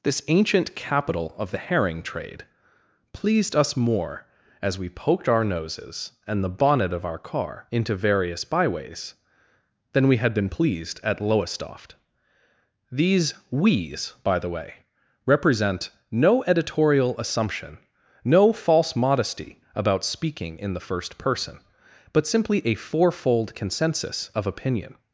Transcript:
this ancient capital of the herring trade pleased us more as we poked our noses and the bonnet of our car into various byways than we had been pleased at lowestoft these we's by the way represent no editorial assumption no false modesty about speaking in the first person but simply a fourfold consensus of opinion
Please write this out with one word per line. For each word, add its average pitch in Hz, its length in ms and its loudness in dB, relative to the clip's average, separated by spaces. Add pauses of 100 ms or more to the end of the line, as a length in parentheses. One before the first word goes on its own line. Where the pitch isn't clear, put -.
this - 240 -2
ancient 180 480 2
capital 87 640 -2
of 101 140 -6
the 98 80 -6
herring 92 420 0
trade - 440 -12 (680)
pleased 214 420 0
us 147 220 2
more 101 480 0 (340)
as 95 180 -2
we 90 120 -6
poked - 400 0
our 113 140 4
noses - 720 -6 (140)
and 104 160 -2
the 92 60 -2
bonnet 110 440 2
of 85 120 -6
our 82 120 -6
car - 540 -8
into 117 240 0
various 92 500 0
byways 98 720 -4 (760)
than 135 140 4
we 131 100 6
had 113 160 0
been 101 160 0
pleased 87 540 -2
at 104 180 -2
lowestoft - 720 -2 (1000)
these 170 440 2 (160)
we's 123 640 0 (100)
by 92 160 2
the 87 100 -4
way 82 280 -8 (500)
represent 113 640 2 (180)
no 170 360 4
editorial 151 760 2
assumption 101 580 -4 (460)
no 190 300 6
false 165 420 2
modesty 120 680 0 (140)
about 98 280 0
speaking 87 540 -6
in 98 160 -6
the 87 140 -8
first - 320 -6
person - 420 -4 (540)
but 156 140 2
simply 214 380 0
a 117 80 2
fourfold 131 800 0
consensus - 760 -4
of 101 180 -4
opinion - 480 -4 (180)